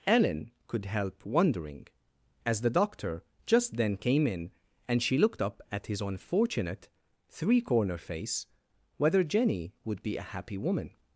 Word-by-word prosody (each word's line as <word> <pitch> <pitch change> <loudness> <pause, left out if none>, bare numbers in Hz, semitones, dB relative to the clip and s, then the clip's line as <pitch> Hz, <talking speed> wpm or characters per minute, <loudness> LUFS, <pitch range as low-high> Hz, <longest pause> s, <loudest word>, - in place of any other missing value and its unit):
Ellen 80 +9 +4 0.2
could 115 -4 -4
help 100 -1 -3
wondering, 100 - +1 0.6
as 115 -2 +1
the 120 -1 +2
doctor 105 - 0 0.2
just 240 +1 +4
then 105 -4 +1
came 135 +8 +3
in 85 -6 -4 0.4
and 120 0 +2
she 130 +3 +3
looked 220 +5 +4
up 100 +1 -2
at 100 0 -5
his 105 -2 -3
unfortunate 100 - -1 0.4
three 235 +9 +3
corner 110 - +1
face, 85 -1 -4 0.5
whether 170 +6 +5
Jenny 145 - +1
would 105 -4 -4
be 105 - -3
a - - -7
happy 100 +1 -8
woman. - - -2
110 Hz, 150 wpm, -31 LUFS, 95-150 Hz, 0.6 s, whether